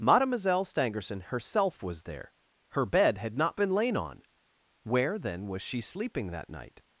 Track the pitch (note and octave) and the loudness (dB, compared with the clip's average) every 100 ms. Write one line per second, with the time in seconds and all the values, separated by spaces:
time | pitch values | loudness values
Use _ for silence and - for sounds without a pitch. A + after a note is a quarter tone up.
0 | A2 G#3 C4+ B3 F#3+ F3+ F#3+ - B2 G#2 | 8 6 6 0 2 2 0 0 0 -2
1 | - G2 F2+ B2 - A3 G3 - F#2 D#2+ | -6 -8 -4 -6 0 0 0 -2 -6 -6
2 | - C#2+ - _ _ _ _ C#3+ A2+ F3+ | -8 -10 -10 _ _ _ _ -2 2 4
3 | F3 G2+ A2+ A2+ D#3+ - G3+ F#3+ A#3+ E3+ | 4 2 -4 0 0 2 0 2 2 0
4 | D#2 B1 _ _ _ _ _ _ A2 B2 | -4 -10 _ _ _ _ _ _ 0 2
5 | C3+ G#3 A#2 F2 G2+ F#2+ - B2 - G3 | 2 -2 -4 -4 -4 -6 -4 -4 -4 -4
6 | A#3 - F#2+ E2+ - D2+ A#1 - _ _ | -4 -4 -4 -6 -8 -12 -14 -20 _ _